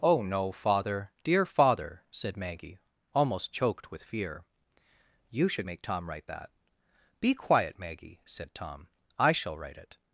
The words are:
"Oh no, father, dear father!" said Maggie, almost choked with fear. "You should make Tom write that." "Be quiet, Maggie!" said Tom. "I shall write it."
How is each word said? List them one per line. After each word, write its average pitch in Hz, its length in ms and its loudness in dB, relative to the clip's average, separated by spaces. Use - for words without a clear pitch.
"Oh 151 200 6
no, 95 280 0
father, 98 600 0
dear 180 220 4
father!" 120 640 4
said - 260 -6
Maggie, 87 440 -10
almost 135 400 0
choked - 380 -2
with 80 120 -12
fear. 95 440 -8
"You 156 200 0
should 98 180 -6
make 87 160 -10
Tom 87 280 -4
write 78 200 -10
that." 80 240 -10
"Be 247 120 2
quiet, 113 460 2
Maggie!" 85 460 -14
said - 280 -6
Tom. 73 360 -12
"I 143 140 4
shall 85 260 -4
write 73 200 -12
it." - 200 -20